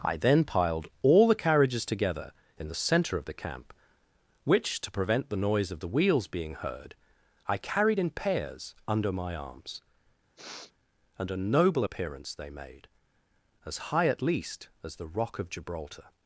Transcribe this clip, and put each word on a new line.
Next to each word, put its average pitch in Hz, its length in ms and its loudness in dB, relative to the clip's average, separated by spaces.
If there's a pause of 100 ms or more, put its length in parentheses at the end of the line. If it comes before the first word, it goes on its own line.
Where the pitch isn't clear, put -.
I 82 140 0
then 139 260 6
piled 85 440 2 (160)
all 180 240 10
the 226 80 6
carriages 143 500 2
together 92 460 -2 (260)
in 78 100 -8
the 78 80 -8
centre 170 420 0
of 73 80 -4
the - 100 -8
camp, 65 380 -10 (720)
which, 196 360 0
to - 100 -10
prevent 101 380 0
the 104 60 -4
noise 101 360 2
of 82 80 -10
the 90 80 -8
wheels 139 400 2
being 80 280 -6
heard, 67 400 -10 (520)
I 101 100 0
carried 214 420 0
in 175 120 0
pairs 85 640 -4 (140)
under 107 240 2
my 87 240 -4
arms; 67 460 -12 (1400)
and 92 140 -4
a 92 60 -4
noble 135 480 2
appearance 80 520 -6
they 73 160 -10
made, 69 380 -14 (760)
as - 260 -10
high 165 160 4
at 127 160 0
least 139 460 -4 (160)
as 78 100 -10
the 85 120 -10
rock 104 320 -2
of 87 100 -6
Gibraltar. 82 560 -10 (200)